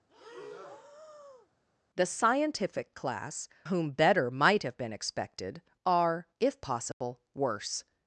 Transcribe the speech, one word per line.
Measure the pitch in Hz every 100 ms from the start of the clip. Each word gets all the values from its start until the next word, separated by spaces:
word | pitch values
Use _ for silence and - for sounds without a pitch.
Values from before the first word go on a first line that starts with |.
| _ _ 440 466 415 - 571 440 554 587 622 605 571 508 415 _ _ _ _
The | - 180
scientific | - 226 269 302 - 196 - 120
class, | - 139 151 135 - - _
whom | 156 180 156
better | 131 160 190 123
might | 131 156 208
have | 135 -
been | 117
expected, | 104 - - 101 - 92 160 _ _ 185
are, | 175 170 165 - _
if | 262 -
possible, | - 120 - - 123 127 _
worse. | - 135 104 - - - _